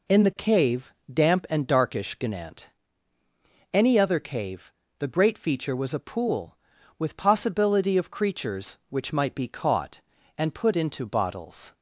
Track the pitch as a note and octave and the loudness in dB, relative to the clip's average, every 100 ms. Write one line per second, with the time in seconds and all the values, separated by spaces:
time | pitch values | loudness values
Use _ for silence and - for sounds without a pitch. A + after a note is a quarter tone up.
0 | _ G3+ G3+ - - G#3+ C3+ B2 - _ | _ 4 4 2 2 4 4 0 -6 _
1 | - C3 D#3 F#3 - D#3 C3 C3 B2 A2+ | -6 2 2 2 0 -4 2 2 2 -2
2 | G2 - A#2 F#2+ E2 - - _ _ _ | -8 -6 -6 -6 -10 -14 -20 _ _ _
3 | _ _ _ _ _ _ _ F#3+ A#3+ A#3 | _ _ _ _ _ _ _ 2 4 4
4 | G3 E3+ - B2+ G2 F#2 - _ _ _ | 4 0 -2 -6 -6 -8 -14 _ _ _
5 | C#3 E3 G#3+ - - C3 - B2+ C3+ D3 | -4 2 2 2 -4 -4 -4 -4 -4 -6
6 | - A#3 A#3+ B2 E2+ _ _ _ _ _ | -6 -4 -2 -4 -6 _ _ _ _ _
7 | D#3+ - G3 G#3+ A#3 F#3 G#3 G3+ F#3+ F#3 | -8 0 2 2 0 0 2 2 2 0
8 | - - G#3 - B2 F#2+ G2 - _ C3+ | -2 -4 -4 -2 -6 -6 -10 -18 _ -6
9 | - D3+ C#3+ - B2 - D#3 G#2 C2+ - | -4 -2 -2 -4 -8 -2 0 0 -2 -16
10 | _ _ _ - D#3 - A3+ F3 D#3+ - | _ _ _ -4 -4 0 0 0 -2 -4
11 | A2+ A2+ F#2 F2+ D#2 - - _ | -4 -2 -2 -6 -16 -18 -20 _